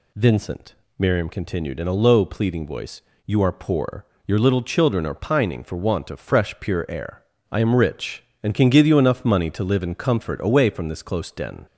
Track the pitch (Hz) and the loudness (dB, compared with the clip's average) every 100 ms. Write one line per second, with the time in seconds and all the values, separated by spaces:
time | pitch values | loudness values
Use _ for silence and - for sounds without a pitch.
0 | _ 104 117 107 - - - _ _ - | _ 2 4 4 -2 -12 -14 _ _ -2
1 | 95 90 82 - 87 90 76 67 87 95 | 0 0 -2 -6 -6 -6 -6 -6 -4 2
2 | 120 117 92 - 101 82 73 64 52 - | 4 4 2 -2 -2 -2 -8 -8 -10 -14
3 | _ _ - 104 95 - - 85 55 - | _ _ -4 0 0 -2 -4 -4 -4 -10
4 | _ _ - 104 127 127 120 - 156 95 | _ _ -2 2 4 2 -2 0 2 0
5 | 78 - - 208 101 64 - 87 104 95 | -4 -8 -4 -2 -2 -4 -8 -4 -2 -2
6 | - 80 - 127 101 - - 90 - 82 | -6 -14 0 0 0 -8 -4 -4 -4 -8
7 | - - _ _ _ 107 113 123 98 - | -10 -16 _ _ _ -2 2 4 2 0
8 | - - _ _ 104 104 127 139 151 151 | -12 -14 _ _ -4 2 6 6 6 4
9 | 127 123 117 98 82 - 95 98 87 87 | 4 2 0 0 0 -4 -2 -2 -2 -4
10 | - 117 - 73 98 135 117 - 80 80 | -2 -2 -2 -4 2 2 2 0 -8 -8
11 | - 87 - - 62 50 - | -6 -8 -6 -10 -10 -10 -20